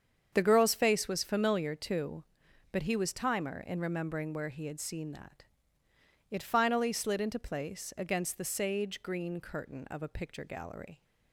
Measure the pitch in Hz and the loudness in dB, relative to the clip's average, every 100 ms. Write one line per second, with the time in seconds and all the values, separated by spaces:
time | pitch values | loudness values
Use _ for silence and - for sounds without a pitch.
0 | _ _ _ - 185 226 220 - 226 214 | _ _ _ 2 8 8 8 6 4 4
1 | - 185 - 208 214 202 151 156 - 175 | 2 -2 0 2 4 2 0 -4 -2 -2
2 | 143 160 - _ _ - _ - 156 226 | -2 -8 -14 _ _ -20 _ -2 0 2
3 | 185 - 254 226 143 - - 175 170 165 | 0 0 0 0 -2 -6 -4 -2 0 0
4 | 160 156 156 156 151 139 151 151 - 165 | -2 -2 -4 -4 -4 -6 -8 -6 -6 -6
5 | 156 147 - - - _ _ _ _ _ | -6 -8 -14 -20 -20 _ _ _ _ _
6 | _ _ _ 190 - 233 233 240 233 214 | _ _ _ -8 2 4 6 4 2 0
7 | 220 202 214 226 - 147 151 196 - - | 0 0 0 -4 -4 -4 -4 -8 -10 -8
8 | 185 185 180 - 185 - 196 202 202 - | -2 0 0 -4 -4 -2 0 0 -2 -4
9 | - 180 175 175 - 156 - 135 - 151 | -4 -4 -2 -6 -6 -8 -8 -12 -8 -8
10 | 151 - 170 - 143 - 85 - - 160 | -6 -6 -8 -8 -10 -8 -8 -10 -12 -16
11 | _ _ _ | _ _ _